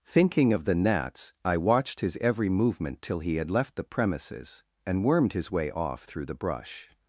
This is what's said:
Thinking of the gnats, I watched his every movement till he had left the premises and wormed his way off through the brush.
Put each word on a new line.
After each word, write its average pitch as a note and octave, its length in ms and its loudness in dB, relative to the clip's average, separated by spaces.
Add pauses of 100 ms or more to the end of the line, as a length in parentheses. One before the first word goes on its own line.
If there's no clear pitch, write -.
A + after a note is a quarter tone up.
Thinking E3 460 4
of E2 140 0
the F2+ 100 2
gnats, F2 580 0 (120)
I F2+ 120 2
watched A2+ 440 2
his F#2 180 -2
every A2+ 300 0
movement F#2 520 0
till F2 180 -4
he D#2+ 160 -2
had D#2+ 160 -2
left B2 240 -2
the F#2+ 80 -4
premises - 800 -6 (220)
and F#2+ 200 0
wormed D3 280 2
his F2 180 -6
way D#2+ 200 -2
off D2 340 -6
through D2 220 -10
the C#2+ 80 -8
brush. C2+ 560 -8 (180)